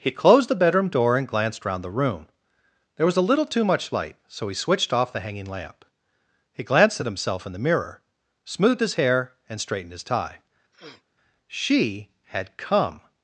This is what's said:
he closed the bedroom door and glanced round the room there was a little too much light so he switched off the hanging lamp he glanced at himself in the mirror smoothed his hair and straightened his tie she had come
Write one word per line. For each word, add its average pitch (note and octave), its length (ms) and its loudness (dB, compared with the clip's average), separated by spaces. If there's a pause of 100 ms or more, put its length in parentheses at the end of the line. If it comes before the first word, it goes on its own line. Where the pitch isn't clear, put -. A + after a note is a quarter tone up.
he - 80 0
closed G#3+ 400 6
the C4 60 2
bedroom F3+ 340 2
door A#2+ 260 2
and C3+ 120 -2
glanced A2 360 -2
round F#2 200 -4
the F#2 80 -8
room G#2 340 -2 (720)
there D#3 80 2
was F3+ 140 2
a F#3 100 2
little D4 160 2
too A#3 220 0
much F3 260 0
light F2+ 240 -4 (140)
so - 180 -8
he G2 60 -6
switched - 400 -2
off B2 180 0
the A#2 80 -6
hanging G2+ 240 -10
lamp F#2 400 -12 (720)
he A#2+ 100 -10
glanced E3+ 380 4
at C3 40 -4
himself G2 400 -4
in F#2+ 60 -8
the F#2 80 -8
mirror C#3 400 -2 (460)
smoothed A#3+ 340 2
his A3 140 0
hair B2+ 400 0 (160)
and G#2+ 100 -10
straightened F#2 320 -8
his F2 120 -14
tie G#2+ 340 -4 (1080)
she G#2+ 600 -2 (200)
had F#2+ 280 -8
come E3 440 0 (220)